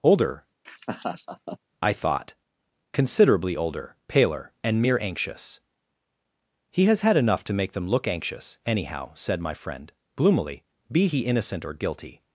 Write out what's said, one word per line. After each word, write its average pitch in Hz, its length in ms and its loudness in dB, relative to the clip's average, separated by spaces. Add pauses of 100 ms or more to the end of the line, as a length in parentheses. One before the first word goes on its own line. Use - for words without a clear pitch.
"Older, 113 420 4 (1400)
I 104 100 2
thought; - 420 -4 (580)
considerably 107 640 4
older, 80 400 -6 (120)
paler, 82 440 2 (120)
and 110 180 0
mere 127 160 2
anxious." - 600 -8 (1080)
He 185 160 2
has 214 140 4
had 214 160 4
enough 113 280 2
to - 80 -4
make 98 200 -2
them 90 160 -4
look 120 180 0
anxious, - 580 -6
anyhow, 78 500 -4
"said - 260 -2
my 80 140 -6
friend, 71 380 -12 (240)
gloomily, 101 460 0 (280)
"be 175 180 2
he 151 200 0
innocent 110 380 -2
or 78 100 -8
guilty." 78 480 -6 (140)